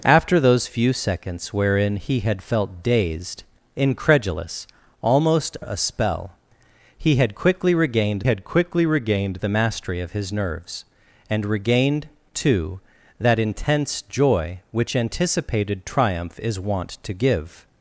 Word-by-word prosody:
After 165 +4 +6
those 125 -5 +5
few 120 +2 +1
seconds 90 -5 -5
wherein 100 0 +2
he 125 +5 -2
had 105 -4 -2
felt 95 -2 -3
dazed, 90 -7 -1 0.3
incredulous, 130 - +1 0.4
almost 150 +6 +3
a - - -7
spell, - - -2 0.6
he 155 -4 +3
had 120 -6 +2
quickly 180 +3 +2
regained 110 - +1
had 115 -6 +1
quickly 170 0 +1
regained 105 - 0
the 105 +2 -3
mastery 105 -4 -1
of 90 -1 -8
his 100 -2 -5
nerves, 85 -5 -5 0.4
and 110 -1 -1
regained, 125 +8 +1 0.3
too, 95 - 0 0.4
that 115 +1 +4
intense 140 +7 -1
joy 100 - +1
which 120 +3 -1
anticipated 115 - -1
triumph 90 - -1
is 110 -3 -4
wont 95 -2 -5
to 110 -2 -6
give. 90 - -1
110 Hz, 130 wpm, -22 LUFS, 95-135 Hz, 0.6 s, After